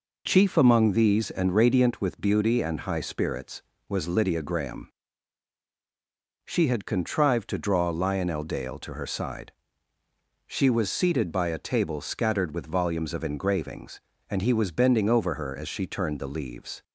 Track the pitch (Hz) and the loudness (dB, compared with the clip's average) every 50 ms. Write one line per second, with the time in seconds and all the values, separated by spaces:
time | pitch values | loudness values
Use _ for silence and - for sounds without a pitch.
0 | _ _ _ _ _ - - 180 202 190 - 170 135 123 117 113 113 107 92 113 | _ _ _ _ _ 4 4 4 4 6 4 6 6 6 6 6 4 4 4 4
1 | 113 104 101 107 107 - - 95 92 92 90 104 117 123 120 127 123 120 - - | 4 4 4 2 0 -4 -4 0 0 2 4 4 4 6 6 4 2 2 2 0
2 | 101 90 - - 90 101 104 107 101 113 120 120 82 80 80 80 - 95 85 80 | -4 -4 -4 -2 0 2 2 2 2 2 0 0 0 -2 -4 -4 -4 -4 -4 -4
3 | 76 - - - 95 76 64 64 65 - - - _ _ _ _ _ _ 98 95 | -4 -6 -4 -2 -2 -2 -2 -6 -8 -12 -16 -18 _ _ _ _ _ _ -4 -4
4 | 78 85 87 107 104 92 82 82 76 71 87 80 71 64 58 57 57 - _ _ | -2 0 2 2 2 2 2 0 -2 -2 -2 -2 -2 -4 -8 -10 -12 -14 _ _
5 | _ _ _ _ _ _ _ _ _ _ _ _ _ _ _ _ _ _ _ _ | _ _ _ _ _ _ _ _ _ _ _ _ _ _ _ _ _ _ _ _
6 | _ _ _ _ _ _ _ _ _ - - - 165 127 127 107 - - 110 92 | _ _ _ _ _ _ _ _ _ -4 2 2 2 4 2 0 -2 -2 -2 -2
7 | 87 - - - 147 143 127 117 101 - 110 87 - 104 98 90 87 87 82 82 | -2 -2 0 2 2 2 2 0 -2 -4 -6 -4 0 2 2 2 2 0 0 0
8 | 92 95 98 95 90 87 82 76 78 80 85 69 65 64 65 73 - - 69 71 | 0 0 0 0 0 -2 -2 -2 -4 -4 -4 -4 -4 -6 -8 -10 -10 -10 -8 -8
9 | 73 - - - 90 69 60 55 55 - _ _ _ _ _ _ _ _ _ _ | -8 -8 -6 -6 -6 -6 -6 -10 -14 -16 _ _ _ _ _ _ _ _ _ _
10 | _ _ _ _ _ _ _ _ _ _ - - 143 131 117 117 107 95 - - | _ _ _ _ _ _ _ _ _ _ -2 2 2 2 4 2 0 -2 0 0
11 | - 180 165 139 104 85 80 92 90 85 82 80 - - 131 120 98 78 78 76 | 0 2 2 0 0 0 0 -2 -2 -2 -2 -4 -4 -2 0 0 0 0 -2 -6
12 | - - - - 117 110 107 98 92 78 73 85 71 76 82 92 87 87 85 80 | -6 -8 -6 -2 -2 0 0 0 -2 -2 -4 -8 -6 -2 -2 0 0 0 0 -2
13 | 80 73 82 76 76 73 73 69 90 98 101 90 71 67 52 - - - - - | -2 -2 -4 -4 -4 -4 -4 -2 0 0 0 0 -2 -6 -10 -12 -14 -16 -18 -20
14 | _ _ _ _ _ _ 104 98 90 123 123 110 107 92 78 - 123 131 127 117 | _ _ _ _ _ _ -4 -2 0 0 2 2 0 -2 0 2 2 4 4 4
15 | 101 107 120 120 90 90 73 71 73 67 67 69 80 - - - 95 - - - | 4 4 2 2 2 0 -4 -2 -4 -6 -6 -6 -8 -8 -6 -6 -6 -6 -2 -4
16 | 92 78 76 69 76 67 71 78 71 62 60 55 - - - - _ _ | -2 -2 -2 -4 -6 -4 -4 -4 -6 -6 -10 -12 -12 -14 -16 -16 _ _